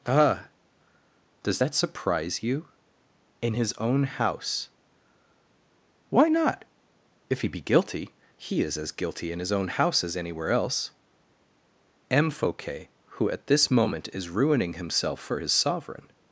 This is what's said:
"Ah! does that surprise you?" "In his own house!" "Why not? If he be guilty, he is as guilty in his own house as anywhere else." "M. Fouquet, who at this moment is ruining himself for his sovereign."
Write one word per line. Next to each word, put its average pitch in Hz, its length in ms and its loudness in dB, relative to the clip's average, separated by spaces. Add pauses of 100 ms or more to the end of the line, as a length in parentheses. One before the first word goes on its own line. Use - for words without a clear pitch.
"Ah! 127 440 4 (920)
does 101 160 0
that 143 180 0
surprise 87 640 -2
you?" 131 280 -2 (720)
"In 117 120 0
his 110 220 0
own 127 300 2
house!" - 680 -2 (1400)
"Why 285 180 6
not? 320 360 0 (680)
If 127 120 0
he 110 60 -2
be 85 120 -6
guilty, 104 560 2 (200)
he 180 260 -2
is 76 160 -2
as 76 140 -6
guilty 82 400 -4
in 85 80 -6
his 90 120 -2
own 98 160 2
house 156 360 0
as 87 120 -4
anywhere 85 360 -4
else." 120 400 0 (1200)
"M. 151 200 4
Fouquet, 78 600 -4 (280)
who 101 120 2
at - 180 -8
this 147 220 4
moment 90 420 2
is 90 180 -8
ruining 107 440 0
himself 82 460 -2
for - 200 -6
his 85 120 -2
sovereign." - 600 -2 (200)